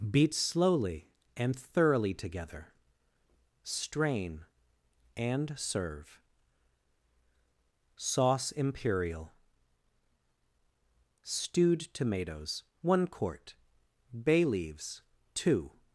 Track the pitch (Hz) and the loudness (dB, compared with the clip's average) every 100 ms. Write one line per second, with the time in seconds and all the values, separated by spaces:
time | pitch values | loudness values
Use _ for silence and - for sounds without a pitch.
0 | 110 139 151 - - 165 185 170 98 78 | 2 4 4 2 -2 2 4 4 0 -4
1 | - _ _ - 123 131 - - 160 131 | -12 _ _ -2 -2 -2 -2 4 4 4
2 | 101 92 90 87 80 - - _ _ _ | 2 -2 -6 -8 -8 -12 -16 _ _ _
3 | _ _ _ _ _ _ - - - 143 | _ _ _ _ _ _ -10 -8 -6 0
4 | 151 117 90 80 - _ _ _ _ _ | 0 0 -4 -8 -16 _ _ _ _ _
5 | _ - 120 131 147 143 - 101 87 73 | _ -4 -2 -2 -4 -6 -4 -4 -4 -8
6 | 73 - _ _ _ _ _ _ _ _ | -14 -20 _ _ _ _ _ _ _ _
7 | _ _ _ _ _ _ _ _ _ - | _ _ _ _ _ _ _ _ _ -10
8 | - - 127 131 - 151 139 135 123 95 | -4 2 4 4 -2 -2 -2 0 0 0
9 | 87 82 - _ _ _ _ _ _ _ | 0 -4 -12 _ _ _ _ _ _ _
10 | _ _ _ _ _ _ _ _ _ _ | _ _ _ _ _ _ _ _ _ _
11 | _ _ - - - 175 175 165 - - | _ _ -8 -8 -2 2 4 4 -2 -2
12 | 123 98 85 76 78 - _ _ 165 185 | 0 0 -4 -8 -8 -10 _ _ 2 2
13 | 180 - 95 73 - - _ _ _ _ | 2 -2 -4 -4 -16 -20 _ _ _ _
14 | _ 120 120 165 165 101 80 76 - - | _ -4 2 4 4 0 -4 -10 -14 -16
15 | _ _ _ - 175 113 73 - _ | _ _ _ -2 2 2 0 -16 _